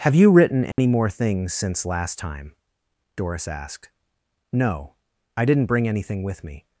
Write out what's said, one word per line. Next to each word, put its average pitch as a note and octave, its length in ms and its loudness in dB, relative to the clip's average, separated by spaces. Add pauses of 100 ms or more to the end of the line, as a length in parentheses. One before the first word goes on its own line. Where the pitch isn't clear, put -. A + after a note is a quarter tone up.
"Have C#3+ 140 2
you G3 160 8
written D3+ 340 6
any C3 220 0
more A#2 240 2
things F#2+ 420 -2
since - 320 -6
last F2 320 -4
time?" D2 380 -12 (600)
Doris F2 320 -6
asked. D2 440 -12 (600)
"No. G#2 420 -2 (440)
I A#2 80 0
didn't C#3 220 2
bring A#2+ 200 0
anything G#2 360 -4
with G2 200 -8
me." C#2+ 220 -16 (140)